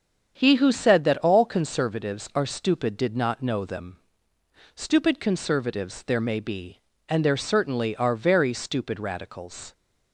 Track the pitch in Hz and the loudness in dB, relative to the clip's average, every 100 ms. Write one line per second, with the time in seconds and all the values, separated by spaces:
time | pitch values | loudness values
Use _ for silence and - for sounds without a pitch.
0 | _ _ _ - 262 262 277 240 233 185 | _ _ _ 2 4 6 4 4 6 6
1 | 147 139 170 202 226 185 151 - 123 107 | 4 2 4 4 4 -2 -2 -2 -2 -2
2 | 104 104 - 139 139 - 196 170 117 101 | -6 -6 -6 -4 -4 -4 -2 0 -2 -2
3 | 127 117 117 113 127 107 95 90 90 90 | -4 0 -2 -2 -2 -4 -4 -10 -12 -20
4 | _ _ _ _ _ _ - - - 311 | _ _ _ _ _ _ -20 -16 0 2
5 | 330 277 214 180 - 147 123 104 92 - | 2 0 -2 -2 0 -2 -2 -4 -8 -10
6 | - 120 117 110 107 98 90 95 _ _ | -2 0 0 -2 -4 -8 -10 -18 _ _
7 | - 160 151 139 - 214 151 123 113 107 | -4 0 2 0 0 0 0 -2 -2 0
8 | 123 113 160 185 135 120 - 139 - 107 | -2 0 2 2 2 -2 -4 -6 -4 -6
9 | 104 90 95 - 90 - - _ _ _ | -6 -6 -10 -14 -16 -16 -18 _ _ _
10 | _ | _